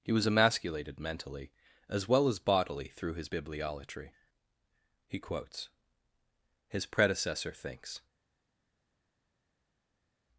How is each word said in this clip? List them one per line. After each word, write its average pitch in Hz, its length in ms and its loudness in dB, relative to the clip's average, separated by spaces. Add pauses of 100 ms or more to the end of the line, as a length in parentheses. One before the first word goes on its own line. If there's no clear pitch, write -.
He - 80 -2
was 110 160 4
emasculated 85 720 2
mentally 71 520 -8 (380)
as 98 180 0
well 135 220 6
as 110 100 0
bodily 90 480 2
through - 260 -4
his 80 140 -6
bibliolatry. 76 840 -6 (960)
He - 120 -8
quotes; - 520 -8 (1000)
his 101 160 -4
predecessor - 680 0
thinks. - 480 -10 (2500)